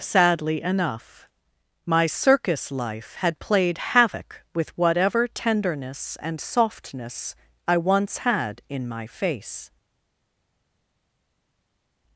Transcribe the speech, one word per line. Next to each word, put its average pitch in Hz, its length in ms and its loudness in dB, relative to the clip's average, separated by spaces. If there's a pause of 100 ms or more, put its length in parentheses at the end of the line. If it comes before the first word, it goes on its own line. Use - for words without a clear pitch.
Sadly 165 600 2
enough 175 640 -4 (580)
my 165 220 4
circus - 640 2
life 117 480 -6
had 170 180 0
played 185 400 0
havoc - 640 0 (120)
with 165 220 -2
whatever 180 520 2
tenderness 170 960 -4
and 160 200 -6
softness - 920 -2 (320)
I 175 100 4
once 190 420 0
had 139 480 -2
in 131 200 -6
my 113 180 -6
face. - 680 -6 (2500)